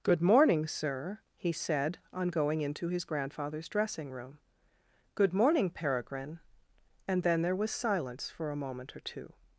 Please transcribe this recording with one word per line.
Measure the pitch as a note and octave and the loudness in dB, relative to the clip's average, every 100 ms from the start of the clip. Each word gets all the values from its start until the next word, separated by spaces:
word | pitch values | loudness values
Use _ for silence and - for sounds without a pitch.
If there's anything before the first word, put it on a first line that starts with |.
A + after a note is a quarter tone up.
"Good | - E3 | 2 4
morning, | F3 A#3+ D4+ D#3+ | 6 6 6 4
sir," | D#3 - D3+ C3+ D#3 G#3 _ _ | 0 -4 -4 -4 -6 -8 _ _
he | F3 | -4
said, | D#3+ - D3 D3 F3+ _ | -2 -2 0 0 -4 _
on | F3+ F3+ | -4 -2
going | E3 D3 D#3 | 2 0 0
into | C#3+ D3 E3+ | -2 -2 -4
his | F3+ | -4
grandfather's | - D3+ C3+ - D3 D3+ - | -2 -4 -4 -4 -6 -6 -4
dressing | G#3 G#3+ - C#3+ | -2 -2 -4 -8
room. | C3 B2+ D3 _ _ _ _ _ _ _ | -8 -12 -16 _ _ _ _ _ _ _
"Good | - G3 | 2 2
morning, | F#3 B3+ E4 F#3 | 4 4 4 2
Peregrine." | - D#3+ B2+ A#2+ C3+ C#3 E3 - - _ _ _ _ - | 0 -2 0 -2 -8 -8 -12 -16 -20 _ _ _ _ -2
And | F#3 | 2
then | F3 E3 | 2 2
there | E3+ F#3 | 2 0
was | G#3+ | -2
silence | - A#3 F#3+ C3 B2 - | -2 0 0 -2 -6 -12
for | - D#3 | -6 -4
a | D3 | -4
moment | C3+ B2+ C3 - | -4 -6 -10 -12
or | |
two. | - - C3+ - _ | -10 -10 -14 -18 _